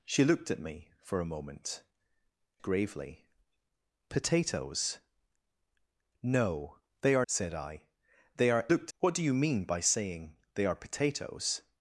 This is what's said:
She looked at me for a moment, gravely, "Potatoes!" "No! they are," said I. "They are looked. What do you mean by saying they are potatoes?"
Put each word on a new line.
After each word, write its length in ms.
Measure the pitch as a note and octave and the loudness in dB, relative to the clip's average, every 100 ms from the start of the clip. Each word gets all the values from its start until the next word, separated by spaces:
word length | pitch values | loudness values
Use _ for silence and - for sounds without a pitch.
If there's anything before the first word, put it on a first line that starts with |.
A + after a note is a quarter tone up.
She 220 | - - | 0 4
looked 260 | C#3 E3+ - | 6 4 0
at 80 | - | -6
me 300 | D#2+ D#2 - _ | -6 -10 -16 _
for 180 | - F#2+ | -4 -2
a 120 | E2 | -2
moment, 520 | D#2 D2 C#2+ - - _ _ _ _ _ _ _ _ | -4 -8 -12 -12 -12 _ _ _ _ _ _ _ _
gravely, 640 | - F#2+ G#2 D2+ C#2 - _ _ _ _ _ _ _ _ _ | -2 0 0 -6 -12 -14 _ _ _ _ _ _ _ _ _
"Potatoes!" 880 | C3+ - E3 E3 E2 C2+ C#2 - - _ _ _ _ _ _ _ _ _ _ _ _ | -2 2 2 2 -4 -4 -4 -6 -6 _ _ _ _ _ _ _ _ _ _ _ _
"No! 560 | B2 B2+ G#2+ D#2 D2 - _ _ | 0 2 2 0 -6 -16 _ _
they 140 | C#3+ C3+ | 4 4
are," 100 | B2 | 2
said 260 | - F2+ | -2 -4
I. 320 | D#2+ D2 D#2 _ _ _ _ _ - | -6 -8 -12 _ _ _ _ _ 2
"They 120 | B2 | 4
are 180 | A#2 A2+ | 4 4
looked. 260 | E3 - - | 0 0 0
What 160 | F#3 | 0
do 100 | E3+ | 2
you 100 | D#3 | 2
mean 300 | C3 D#3 A#2+ | 2 2 0
by 160 | F2 F2 | -2 0
saying 560 | - A#2 G2 E2+ D#2+ - _ - | 0 0 -2 -6 -10 -18 _ 0
they 100 | G2 | 0
are 100 | E2 | 0
potatoes?" 880 | - - C#3+ - - - - - _ _ | -6 0 0 0 -10 -6 -6 -6 _ _